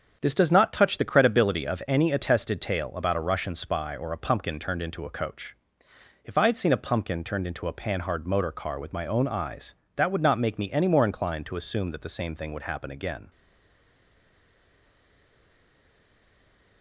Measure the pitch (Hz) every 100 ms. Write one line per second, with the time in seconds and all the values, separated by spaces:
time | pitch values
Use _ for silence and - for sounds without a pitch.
0 | _ _ 147 - 165 175 220 - 196 -
1 | 120 143 127 110 101 87 67 92 - 139
2 | 165 139 - 120 - 104 - 87 67 90
3 | 87 85 80 92 - 85 - 85 76 71
4 | 82 82 - 117 95 78 - 87 82 82
5 | 73 - 78 - - _ _ _ _ -
6 | - _ - 147 208 226 175 131 - 117
7 | - 85 82 101 90 82 85 - - 95
8 | 87 85 80 98 87 - 80 71 76 87
9 | 80 110 135 104 73 55 - - _ -
10 | 170 190 151 117 117 107 101 139 185 160
11 | 110 - 92 80 78 90 - 110 90 76
12 | - - 85 78 78 73 - 76 69 69
13 | 92 65 52 _ _ _ _ _ _ _
14 | _ _ _ _ _ _ _ _ _ _
15 | _ _ _ _ _ _ _ _ _ _
16 | _ _ _ _ _ _ _ _